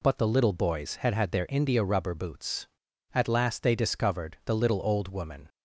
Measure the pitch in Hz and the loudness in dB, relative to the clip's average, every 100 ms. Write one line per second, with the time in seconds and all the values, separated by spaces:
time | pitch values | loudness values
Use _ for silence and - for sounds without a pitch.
0 | 139 - 110 123 120 90 92 78 73 - | 2 2 2 4 2 2 0 0 -6 -2
1 | 123 107 95 95 90 139 143 123 95 98 | -2 0 0 0 0 0 2 2 2 0
2 | 90 82 87 - - - - _ _ _ | -2 -4 -6 -8 -8 -8 -10 _ _ _
3 | _ 127 123 117 123 - 127 113 110 - | _ -2 2 2 0 0 0 2 0 0
4 | 107 90 80 - - 110 117 101 107 104 | 0 0 -8 -8 -2 2 2 2 2 0
5 | 98 95 80 71 76 _ | -2 -6 -8 -10 -16 _